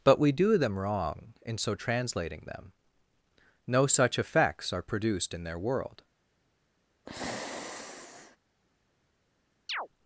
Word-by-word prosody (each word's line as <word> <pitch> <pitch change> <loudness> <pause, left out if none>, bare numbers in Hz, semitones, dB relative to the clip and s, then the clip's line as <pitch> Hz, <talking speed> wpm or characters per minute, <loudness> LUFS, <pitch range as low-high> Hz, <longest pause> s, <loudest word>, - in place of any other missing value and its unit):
But 135 -1 +8
we 150 -1 +6
do 195 +10 +5
them 110 - 0
wrong 105 +3 -4
in 115 -1 -6
so 105 0 -1
translating 120 -8 -3
them. - - -14 1.0
No 130 +3 +5
such 130 -3 +5
effects - - +2
are 90 - -3
produced 105 0 -2
in 85 0 -9
their 85 0 -8
world. 120 +8 -4
115 Hz, 100 wpm, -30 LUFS, 95-130 Hz, 1.0 s, But